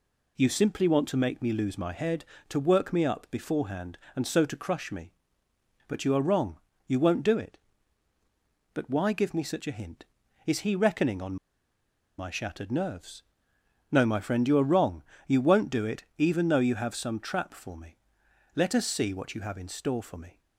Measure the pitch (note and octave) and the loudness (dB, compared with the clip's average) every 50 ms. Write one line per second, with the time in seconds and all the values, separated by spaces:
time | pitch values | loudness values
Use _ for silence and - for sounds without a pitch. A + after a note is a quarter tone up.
0 | _ _ _ _ _ _ _ - C3 B2 - - G3+ G#3+ - - F#3+ F3 D#3 D3 | _ _ _ _ _ _ _ 2 2 2 4 4 2 2 4 2 2 4 4 4
1 | D3 - - C3 B2+ B2+ - - B2+ A#2 A2 A2 G#2+ G2 F#2 - F2 F2 F2+ - | 2 2 0 0 0 0 -2 -2 -2 -2 0 0 -2 -2 -2 -4 -6 -6 -6 -4
2 | D#3 E3 E3 D#3 - _ - - _ _ - D3 C#3 E3 F#3 F#3+ F#3 - - F3 | -4 -4 -4 -4 -6 _ -20 -20 _ _ -4 0 4 4 4 4 4 2 0 2
3 | D#3+ C3+ G#2+ - - _ - A#2 - - D#3+ D3+ C3 G2+ G2 F2+ F2+ F2+ F2 - | 2 2 0 -2 -6 _ -8 -8 -4 -2 0 0 0 -2 -4 -8 -8 -10 -12 -16
4 | - - - C3 A#2+ - - E3+ D#3+ C#3 - C3+ - - F3+ - - - G#2 F2+ | -20 -10 -6 -6 -4 0 2 2 2 2 -2 -10 -4 -4 -4 -4 -4 -10 -10 -10
5 | E2 F2 _ _ _ _ _ _ _ _ _ _ _ _ _ _ _ - C3 A#2 | -10 -14 _ _ _ _ _ _ _ _ _ _ _ _ _ _ _ -10 -8 -2
6 | - C3+ C3+ C#3 C#3 D#3+ G3+ F#3 C3 F#2 D#2 - _ _ _ _ _ - C3 B2+ | 0 0 2 2 2 2 2 0 0 -4 -8 -14 _ _ _ _ _ -2 0 4
7 | D3+ E3+ F3 - C#3+ G3+ A3+ G3+ F#2+ - - _ _ _ _ _ _ _ _ _ | 4 4 4 4 2 2 2 2 -2 -10 -16 _ _ _ _ _ _ _ _ _
8 | _ _ _ _ _ _ _ _ _ _ _ _ _ _ _ - - - B2+ D3 | _ _ _ _ _ _ _ _ _ _ _ _ _ _ _ -10 -6 -2 0 0
9 | F3+ G#3+ G#3+ - G#3 F#3 - E3 D3 - - - - D3+ - - G#2 E2 E2 _ | 0 0 0 0 -2 0 0 -4 -4 -4 -8 -8 -8 -8 -8 -8 -12 -12 -12 _
10 | - _ _ _ _ _ _ _ _ - D3+ - - G#3 G3+ F3+ G#3+ G#3+ - - | -20 _ _ _ _ _ _ _ _ -2 -2 0 0 -2 0 2 2 2 2 2
11 | D#3+ B2+ G2+ F2+ F2+ F#2+ F#2+ F#2+ _ _ _ _ _ _ _ _ _ _ _ _ | 0 0 0 -2 -6 -6 -6 -8 _ _ _ _ _ _ _ _ _ _ _ _
12 | _ _ _ - F#2 F2+ - - A#2 G2+ - - G#2 F#2 A#2 D#3+ F#3+ F3+ G#2 F2+ | _ _ _ -12 -10 -8 -6 -6 -6 -6 -6 -8 -8 -4 -2 -2 -2 -4 -6 -10
13 | - - - - _ _ _ _ _ _ _ _ _ _ _ _ _ _ - C#3 | -14 -18 -20 -20 _ _ _ _ _ _ _ _ _ _ _ _ _ _ 4 4
14 | B2 A2+ A2 G2+ - - B2 A#2+ A#2+ C3 D3 C#3+ C#3 C3+ E3+ F#3+ E3 G#2 F2 D#2 | 4 4 2 0 0 0 0 2 4 4 4 4 4 4 4 4 4 2 -2 -8
15 | - _ - - _ - C3+ C3 B2 D#3 F#3 G#3+ G#3 D#3 C3 A#2 G#2+ A2 A#2 - | -18 _ -20 -20 _ 2 2 4 6 6 4 4 4 0 -2 -2 -2 -2 -6 -8
16 | _ _ _ - D3 E3+ E3 E3+ E3+ E3 D#3 C3+ B2+ B2 A#2+ G#2+ A#2 A#2 - - | _ _ _ 0 2 2 2 2 2 4 4 4 4 2 2 0 -4 -6 -6 -6
17 | - B2 A2+ G#2+ - - - F#3 - - - - - F#2+ F2 E2 E2 E2 _ _ | -6 -4 -6 -6 -6 -6 -6 -6 -6 -8 -14 -16 -14 -14 -14 -14 -16 -18 _ _
18 | _ _ _ _ _ _ _ _ _ _ _ C#3 F3 F#3 - B3 - - - - | _ _ _ _ _ _ _ _ _ _ _ -2 0 2 2 0 0 -2 -2 -2
19 | B2 G2+ F#2+ F#2+ G2 - - A#2 G2 G#2+ F#2+ F#2 F2+ F2+ - - - D3 B2+ A#2 | -2 -2 -2 -6 -8 -8 -8 -8 -8 -8 -8 -8 -10 -12 -12 -6 -4 -2 -2 -2
20 | A2 - - F2 E2 F2+ _ _ _ _ _ | -6 -8 -14 -14 -14 -16 _ _ _ _ _